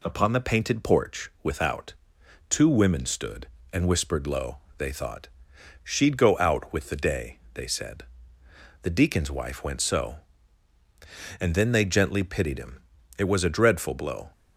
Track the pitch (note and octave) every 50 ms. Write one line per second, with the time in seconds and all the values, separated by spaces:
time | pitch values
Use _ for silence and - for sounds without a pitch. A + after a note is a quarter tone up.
0 | - F#2+ - - G2+ G#2 A#2 B2+ - - A#2 A2 G#2+ - A#2 A2 - - F#2 D2
1 | - - - - - - _ _ _ D#2 D2+ - E2 C#2+ - - - - - -
2 | _ _ _ _ - - - _ - _ - - D3 D#3+ D3 G#2+ G2+ F#2+ E2 C#2+
3 | B1+ - - - - A1 G#1 - - - - - - - - F2+ F2 F2+ F2+ -
4 | - - F2 D2+ C#2 C#2+ C#2+ C2 C2 A#1+ B1 - _ - - - D2 C#2 C#2 -
5 | C2+ A1+ - - - - - - - _ - - - - - - - - - -
6 | C#3 D3 C#3 B2 B2+ G#2+ F2+ - F2+ E2 D2+ B1+ - - - D#2 - - - C#2+
7 | - D2+ C#2 B1 A1+ A1 - _ - - - - C2 - - - - - - -
8 | - - - - - - - _ - - - - - - - _ - F#2 E2+ F2+
9 | D3 D#3+ - F#2 D2 C#2 C#2 C2+ A#1+ B1 C#2+ - - D2 C2+ - - - F#2+ D#2
10 | - A1 - - _ _ _ _ _ _ _ _ _ _ _ _ _ _ _ _
11 | - - - - - - - - F#2+ F2+ D#2+ F#2 G#2+ A#2+ A#2+ A2 G#2 F#2+ - G2+
12 | G2 - - G2+ F#2+ - - - G2+ D#2 C2+ C2+ A#1 A#1+ B1 - - _ _ -
13 | _ _ - - G2+ F2+ G#2 F#2 F2 F2 E2 - A2+ A#2 F#2+ - - C#2 C2 C2+
14 | D2 D2 B1 G1+ - - _ _ _ _ _